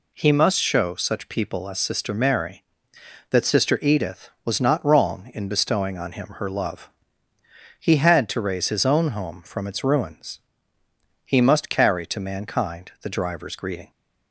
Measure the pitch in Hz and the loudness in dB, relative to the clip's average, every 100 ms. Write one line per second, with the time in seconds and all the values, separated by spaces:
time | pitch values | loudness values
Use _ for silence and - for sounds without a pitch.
0 | _ - 151 147 156 - - 131 90 90 | _ 0 2 6 4 2 0 0 0 -4
1 | - 110 - - 104 90 95 95 - 98 | -4 -6 -4 -4 -4 -4 -6 -6 -4 -4
2 | - 104 131 117 82 92 _ _ _ - | -4 -2 0 0 -2 -10 _ _ _ -20
3 | - - _ 123 - 139 - 117 147 151 | -20 -20 _ 2 4 2 2 0 2 2
4 | 92 95 - _ - 104 123 156 143 147 | 0 -6 -20 _ -6 0 2 2 4 4
5 | 92 92 104 117 98 101 - 107 98 90 | 4 -4 -10 -8 -4 -4 0 0 -2 -4
6 | 87 104 98 - 98 98 87 87 - _ | -8 -8 -12 -8 -4 -2 -4 -6 -18 _
7 | _ _ _ _ _ - - _ - 151 | _ _ _ _ _ -20 -20 _ 2 4
8 | 165 165 113 127 101 92 - 104 131 151 | 6 4 2 -2 -2 -2 -2 0 2 2
9 | 160 107 87 87 - - 98 - 135 143 | 0 -2 -8 -10 -10 -6 -6 -4 0 0
10 | 85 80 - - _ _ _ _ _ _ | 0 -10 -18 -20 _ _ _ _ _ _
11 | _ _ _ 131 123 151 - - 117 90 | _ _ _ 4 4 2 0 2 2 2
12 | 85 - 98 98 101 - 95 85 92 _ | -4 -6 -6 -6 -4 -4 -4 -6 -14 _
13 | - - 90 85 87 - 95 87 87 _ | -6 -4 -4 -6 -10 -8 -8 -8 -12 _
14 | _ _ _ | _ _ _